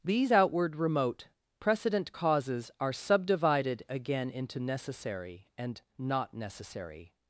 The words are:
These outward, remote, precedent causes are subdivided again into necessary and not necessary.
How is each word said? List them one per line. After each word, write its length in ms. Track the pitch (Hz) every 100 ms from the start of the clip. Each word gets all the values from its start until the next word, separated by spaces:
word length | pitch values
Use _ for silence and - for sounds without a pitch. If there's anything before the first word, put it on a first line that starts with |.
These 300 | 165 226 262
outward, 460 | 220 190 170 170 151
remote, 500 | 165 151 127 - - _ _ _
precedent 560 | 208 214 226 202 165
causes 580 | - 170 151 131 123 117 _
are 120 | 135
subdivided 920 | 127 - 202 185 185 160 143 135 120 -
again 420 | 135 123 135 127
into 300 | 127 127 131
necessary 920 | 127 131 - 135 120 95 90 90 _ -
and 240 | 123 113 _ -
not 360 | 131 135 120
necessary. 840 | 117 104 - 104 107 85 78 85 _